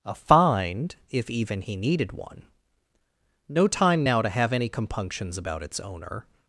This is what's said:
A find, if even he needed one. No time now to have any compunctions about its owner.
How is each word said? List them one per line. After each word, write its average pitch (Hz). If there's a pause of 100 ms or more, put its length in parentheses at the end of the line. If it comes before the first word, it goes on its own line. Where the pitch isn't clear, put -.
A 101
find, 131 (160)
if 123
even 113
he 104
needed 127
one. - (1000)
No 165
time 175
now 123
to 110
have 117
any 120
compunctions 95
about 82
its -
owner. 92 (220)